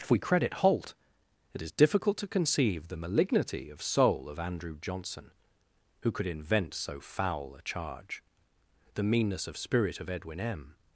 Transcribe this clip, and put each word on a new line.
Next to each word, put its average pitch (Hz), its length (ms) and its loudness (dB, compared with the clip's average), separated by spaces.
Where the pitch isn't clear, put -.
If - 80 -16
we 120 80 8
credit 160 380 2
Holt, - 400 4
it - 80 -6
is 80 100 -6
difficult - 460 4
to 202 100 -8
conceive 113 600 2
the 82 160 -6
malignity 98 680 0
of 73 140 -12
soul 82 460 4
of 73 100 -8
Andrew 85 420 -6
Johnson, - 480 -8
who 117 120 2
could 98 140 -6
invent 82 480 0
so - 260 -8
foul 76 540 -4
a 67 80 -18
charge, 80 640 -8
the 104 80 0
meanness 104 420 2
of - 120 -10
spirit 107 420 0
of 78 100 -8
Edwin 82 300 -8
M. 82 360 -8